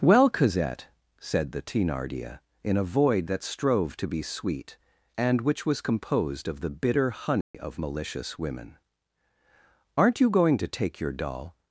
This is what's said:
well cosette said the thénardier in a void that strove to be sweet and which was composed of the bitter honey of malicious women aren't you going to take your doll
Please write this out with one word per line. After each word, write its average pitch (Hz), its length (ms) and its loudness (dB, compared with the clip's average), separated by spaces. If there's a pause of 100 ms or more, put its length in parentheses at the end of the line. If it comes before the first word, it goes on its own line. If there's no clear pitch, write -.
well 233 300 8
cosette 85 560 0 (320)
said 76 320 0
the 71 100 -6
thénardier 65 760 -2 (240)
in 101 140 2
a 98 80 2
void 107 420 2
that 95 160 -4
strove 104 540 0
to 92 100 -4
be 78 140 -4
sweet - 560 -6 (400)
and 123 240 2
which 143 240 -2
was 147 160 0
composed 101 680 -2
of 76 140 -6
the 82 80 -2
bitter 127 400 0
honey - 500 -4
of 76 220 -8
malicious 73 580 -6
women 64 400 -8 (1200)
aren't 233 240 4
you 247 80 6
going 170 300 4
to 82 100 -2
take - 320 -4
your 73 120 -2
doll 69 440 -8 (140)